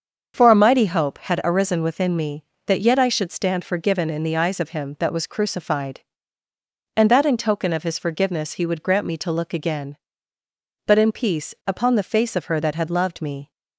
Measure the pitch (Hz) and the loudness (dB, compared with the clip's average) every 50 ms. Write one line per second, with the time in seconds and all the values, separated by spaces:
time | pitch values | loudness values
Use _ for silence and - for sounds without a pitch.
0 | _ _ _ _ _ _ _ - 240 233 220 202 208 226 262 262 220 175 175 180 | _ _ _ _ _ _ _ 4 6 8 8 8 6 6 6 4 2 2 2 0
1 | 151 143 - - - - 180 160 - 175 175 190 196 - 180 165 160 165 - - | 0 0 -4 -8 -4 -4 -2 0 0 0 0 0 0 0 0 0 -2 -2 -2 -2
2 | 185 180 175 165 156 151 147 156 _ _ _ _ _ - 196 147 196 226 254 269 | -2 0 0 0 -2 -4 -6 -8 _ _ _ _ _ -2 -2 2 4 2 4 4
3 | 254 247 - - 202 170 - - - 185 185 180 - - 185 170 - 202 196 180 | 2 2 0 -2 -4 -4 -4 -2 -2 0 0 -2 -2 -4 -6 -2 0 0 0 0
4 | 165 156 156 151 160 160 160 160 165 180 196 - 160 - - 156 143 139 147 _ | 0 -2 -2 -2 -2 -2 0 0 0 -2 -2 -4 -6 -4 -4 -6 -6 -6 -4 _
5 | 170 156 160 165 - - - - 214 208 - 180 - - 160 143 139 135 135 - | -2 -2 -2 -4 -6 -4 -2 -2 -2 -2 -2 -8 -2 -2 -2 -2 -2 -6 -10 -12
6 | _ _ _ _ _ _ _ _ _ _ _ _ _ _ _ _ _ _ _ - | _ _ _ _ _ _ _ _ _ _ _ _ _ _ _ _ _ _ _ 2
7 | 220 208 233 269 294 302 254 226 - 220 208 - - 175 165 160 - 170 160 - | 4 6 4 4 4 2 0 0 0 -2 -2 -2 -2 -2 -2 -2 -4 -4 -6 -4
8 | - 170 156 - 190 185 185 156 151 - - - 170 165 170 156 - - 185 208 | -4 -6 -2 -2 -2 -2 0 -4 -4 -6 -4 -4 -2 -2 -2 -4 0 0 0 0
9 | 190 175 165 160 - 180 165 165 170 _ - 160 - 170 156 147 139 139 147 _ | 0 -2 -6 -6 -4 -2 -2 -2 -2 _ -6 -4 -4 -4 -4 -4 -6 -10 -14 _
10 | _ _ _ _ _ _ _ _ _ _ _ _ _ _ _ _ _ - 170 214 | _ _ _ _ _ _ _ _ _ _ _ _ _ _ _ _ _ 2 4 4
11 | 220 226 - - - 214 170 151 - - - _ _ - 180 - 233 254 247 220 | 4 2 0 -2 -2 -2 -2 -2 -4 -8 -12 _ _ -6 -4 0 0 2 2 2
12 | 190 - - 214 240 226 - 175 - - 165 156 147 156 147 160 165 165 170 175 | 0 0 0 0 0 0 -2 -4 -2 -2 -2 0 0 -2 -2 -2 -4 -2 0 -2
13 | 180 180 - - 156 147 143 139 139 _ _ _ _ _ _ | -2 -2 -4 -6 -8 -6 -6 -8 -12 _ _ _ _ _ _